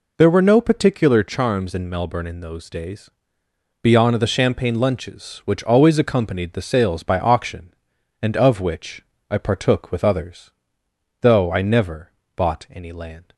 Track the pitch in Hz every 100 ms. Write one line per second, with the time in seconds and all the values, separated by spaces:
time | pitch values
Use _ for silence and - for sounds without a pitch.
0 | _ _ 165 185 190 220 - 226 196 -
1 | 151 117 98 - 123 98 95 92 90 87
2 | 87 87 85 85 85 82 - 87 85 101
3 | - _ _ _ _ _ _ _ 117 117
4 | 120 117 113 - 127 123 123 113 131 127
5 | - - - - - 101 - 123 160 156
6 | 147 131 110 92 85 - - 131 107 82
7 | - 92 98 120 - 95 85 _ _ _
8 | _ _ 110 101 131 101 90 78 - -
9 | _ _ _ 104 - 98 - 101 - 90
10 | 107 90 92 - _ _ _ _ _ _
11 | _ _ 123 110 90 92 98 117 92 78
12 | 80 _ _ - 87 80 - 92 85 85
13 | 82 80 87